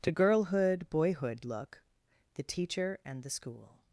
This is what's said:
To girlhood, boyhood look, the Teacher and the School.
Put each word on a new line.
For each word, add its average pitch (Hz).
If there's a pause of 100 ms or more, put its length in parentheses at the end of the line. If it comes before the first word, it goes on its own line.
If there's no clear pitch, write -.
To -
girlhood, 190
boyhood 151
look, 117 (520)
the 147
Teacher 185
and 131
the 139
School. 117 (140)